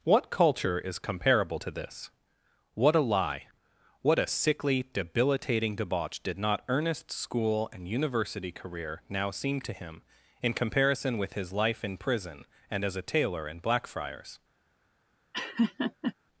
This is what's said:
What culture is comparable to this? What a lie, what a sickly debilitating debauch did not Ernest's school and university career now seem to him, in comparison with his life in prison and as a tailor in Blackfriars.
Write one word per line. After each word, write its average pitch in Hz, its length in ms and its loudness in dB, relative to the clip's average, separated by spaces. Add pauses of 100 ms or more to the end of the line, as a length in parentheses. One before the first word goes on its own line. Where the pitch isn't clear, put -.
What 214 280 4
culture 123 480 4
is 90 180 -4
comparable 95 640 2
to 85 140 -6
this? - 400 -10 (640)
What 139 220 4
a 160 60 6
lie, 95 460 0 (540)
what 156 160 4
a 95 120 2
sickly 139 640 0
debilitating 113 840 0
debauch 90 480 -2
did 90 160 -4
not 104 300 0
Ernest's 151 480 -2
school 110 560 0
and 90 160 -10
university 110 640 -2
career 82 560 -8
now 98 220 0
seem 139 320 -2
to - 100 -6
him, 82 300 -12 (380)
in 117 120 2
comparison 131 640 0
with 101 160 -2
his 90 180 -4
life 110 320 0
in 98 140 -6
prison 95 480 -4 (260)
and 101 140 -2
as 95 100 -2
a 92 80 -2
tailor 90 460 0
in 82 100 -10
Blackfriars. 82 800 -4 (2000)